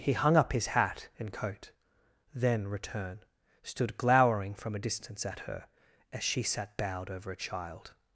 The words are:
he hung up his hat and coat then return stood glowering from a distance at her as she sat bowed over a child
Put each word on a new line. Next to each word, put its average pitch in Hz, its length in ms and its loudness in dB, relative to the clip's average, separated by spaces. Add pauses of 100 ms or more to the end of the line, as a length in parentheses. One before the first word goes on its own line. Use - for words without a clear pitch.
he 139 120 2
hung 147 220 6
up 156 160 6
his 120 140 0
hat - 440 0 (100)
and 107 120 -6
coat - 420 -8 (600)
then 117 340 2
return 101 560 -6 (380)
stood - 360 -4
glowering 120 580 6
from - 180 -4
a 104 60 -2
distance 104 480 -6
at - 140 -8
her - 260 -8 (440)
as - 120 -8
she - 180 0
sat - 340 -4
bowed 95 360 -4
over 95 200 -8
a 90 60 -8
child 85 560 -8 (220)